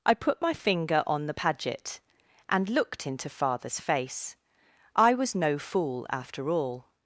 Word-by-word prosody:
I 230 - +8
put 285 +6 -1
my 335 -1 +2
finger 165 - +2
on 150 -1 -1
the 150 - -3
Paget, 155 -2 -2 0.5
and 190 +1 +2
looked 220 - 0
into 135 +2 -5
father's 135 -3 -2
face. 130 -1 -2 0.6
I 230 +4 +8
was 255 -3 -1
no 150 -5 +2
fool 145 -8 -2
after 135 +2 -5
all. 130 -7 -1
155 Hz, 155 wpm, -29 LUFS, 135-195 Hz, 0.6 s, I